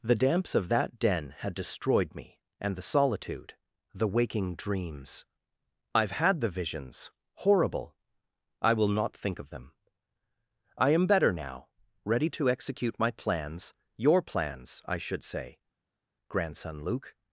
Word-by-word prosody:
The 120 +2 +4
damps 135 +11 +2
of 95 - +2
that 120 0 +1
den 90 - 0
had - - -4
destroyed - - +2
me - - -14 0.2
and 100 -1 -2
the 95 - +2
solitude 140 -3 +2 0.4
the 110 - 0
waking 105 -4 0
dreams 85 -9 -3 0.7
I've 110 0 +2
had 175 +1 +4
the 115 -4 0
visions! 80 -7 -5 0.3
horrible! 200 -3 +3 0.7
I 115 - +5
will 110 -2 +3
not 105 +2 0
think 95 -3 -4
of - - -11
them. 65 +2 -14 1.1
I 130 +4 +5
am 170 +4 +4
better 200 - +5
now 70 -6 -9 0.4
ready 120 +9 +2
to 140 -6 +1
execute 125 -1 -2
my 115 +1 +2
plans 80 -4 -3 0.2
your 150 +10 +5
plans 75 - -3
I - - -3
should - - -5
say, - - -4 0.7
grandson 80 -1 -3
Luke. 125 - -5
105 Hz, 140 wpm, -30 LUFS, 85-125 Hz, 1.1 s, I